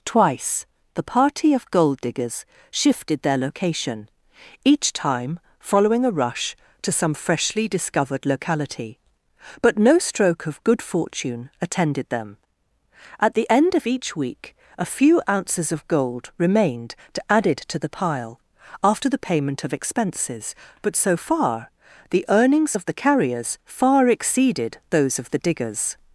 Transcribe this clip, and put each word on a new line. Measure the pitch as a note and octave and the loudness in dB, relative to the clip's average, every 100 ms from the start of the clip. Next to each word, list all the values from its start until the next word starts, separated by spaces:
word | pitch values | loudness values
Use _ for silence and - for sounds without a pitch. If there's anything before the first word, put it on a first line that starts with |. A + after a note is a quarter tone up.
TWICE | - A#3 F3+ B2 - - - _ _ | 2 4 4 2 -6 -6 -8 _ _
the | - | -10
party | - B3 C#4 - D#4 | -2 2 2 2 2
of | C4 - | 2 2
gold | F#3 D#3 C3+ | 2 2 0
diggers | B2 A#2+ A#2+ - - _ _ | -6 -4 -6 -6 -14 _ _
shifted | - D4 - - D3+ | 0 0 0 -2 -2
their | D3 C3+ | 0 0
location, | C3 - F3+ D#3+ - A2 G#2 _ _ _ - _ | -2 -4 -4 -4 -6 -8 -12 _ _ _ -20 _
each | - D4 - | 2 2 0
time | - D3 B2 B2 E3+ _ _ | -2 -2 -2 -4 -8 _ _
following | - G3+ G#3 A#3 | 0 2 4 2
a | B3+ | 0
rush | E3 A#2+ - - - _ _ | 0 -2 -2 -10 -10 _ _
to | - | -4
some | - E3 | -2 -2
freshly | D3 - E3 - G#3+ A3 | -2 -2 -2 -2 -4 -4
discovered | F#3+ - D#3 C3+ C3+ | -4 -2 -2 -2 -4
locality; | C#3 C3+ - D#3 C#3+ - A2+ - _ _ _ _ - - | -2 -4 -2 -4 -4 -10 -12 -16 _ _ _ _ -20 0
but | A#3+ G#3 | 0 4
no | A3 E4+ | 4 4
stroke | - - G3 - D#3+ | 2 0 0 0 -6
of | C#3 | -4
good | - A#3 | 0 0
fortune | - F3 - - C3+ A#2+ B2 _ | -2 -4 -4 -8 -8 -8 -12 _
attended | E3+ - D#3+ C#3 B2 | -6 0 0 -2 -4
them. | A#2+ G#2+ G2+ _ _ _ _ _ _ - - | -6 -6 -18 _ _ _ _ _ _ -20 -2
At | G#3+ | 0
the | A3 - | 0 2
end | A#3 F4 | 4 4
of | E4+ | 2
each | A3+ B3+ - | -2 -4 -6
week | D#3+ B2+ - - _ _ - | -6 -6 -8 -20 _ _ -8
a | F3 | -8
few | - C#4+ E4+ - | 4 6 6 2
ounces | G3 F3+ - D#3 | -2 -2 -4 -4
of | D#3+ - | -6 0
gold | D#3+ C3 A#2+ - - | 0 0 -4 -12 -2
remained | E3+ G#3 F#3 A#2+ A#2 - - | 2 4 2 -2 -10 -16 -12
to | - - | -14 2
added | G#3+ G3 C3+ - | 2 4 -2 -4
to | D#3 | -6
the | - | -6
pile | - F3+ C#3 A2+ A#2 _ _ - - | -4 -2 -2 -6 -14 _ _ -20 0
after | G3 G#3+ C4+ | 2 2 -2
the | C#4 | -2
payment | - E3 C#3 C#3 C3+ | 0 0 0 -4 -6
of | |
expenses, | C#3 - - G#3 - - A#2 - - - _ | -6 -4 -2 -2 -4 -8 -8 -12 -14 -20 _
but | F3 E3+ | -4 -2
so | G3+ E3+ | 0 0
far | - D#4+ F3+ A2+ A#2+ _ _ - _ | 0 0 0 -2 -10 _ _ -20 _
the | F3+ - | -2 2
earnings | G3+ B3+ D4 D#4 | 4 6 4 2
of | G3+ | -2
the | - | -6
carriers | - C#4 C#4+ C#3 A#2+ A#2+ - | -2 2 2 0 -2 -6 -10
far | _ - C4 C4+ B3 | _ 0 2 4 4
exceeded | A3+ - - C4 E3+ A2+ - _ | 2 0 2 2 0 -4 -8 _
those | E3 C3+ - | 2 2 -2
of | B2 | -4
the | C#3+ | -2
diggers. | F3 D#3+ A#2 G#2+ - - _ | -2 -2 -4 -4 -8 -8 _